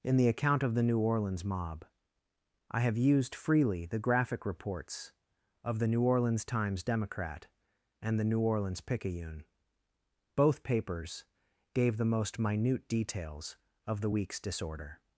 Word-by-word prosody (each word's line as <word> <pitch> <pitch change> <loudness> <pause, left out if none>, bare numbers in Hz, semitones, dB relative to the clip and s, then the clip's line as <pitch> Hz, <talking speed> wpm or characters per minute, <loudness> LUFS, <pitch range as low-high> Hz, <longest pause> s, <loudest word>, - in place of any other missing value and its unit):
In 130 +1 +3
the 125 -1 +7
account 145 +4 +3
of 125 -4 +1
the 120 - +3
New 120 0 +4
Orleans 105 -5 0
mob 85 -5 -5 0.9
I 115 - 0
have 120 -2 +2
used 135 +1 +4
freely 135 - +3
the 110 +6 -3
graphic 125 +2 +1
reports - - -7 0.5
of 120 -1 -2
the 115 +1 +1
New 115 +1 +2
Orleans 120 -3 +3
Times 105 -5 -2
Democrat 100 -8 -3 0.6
and 110 0 0
the - - +1
New 110 +1 +2
Orleans 105 -5 0
Picayune. 85 - -5 0.9
Both 145 0 +5
papers 90 -9 -3 0.5
gave 120 -3 +3
the 115 - 0
most 110 -1 0
minute 115 +3 +1
details 85 -9 -4 0.3
of 110 -2 -3
the 110 - 0
week's 105 -3 -1
disorder. 80 0 -7
110 Hz, 145 wpm, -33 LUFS, 95-120 Hz, 0.9 s, the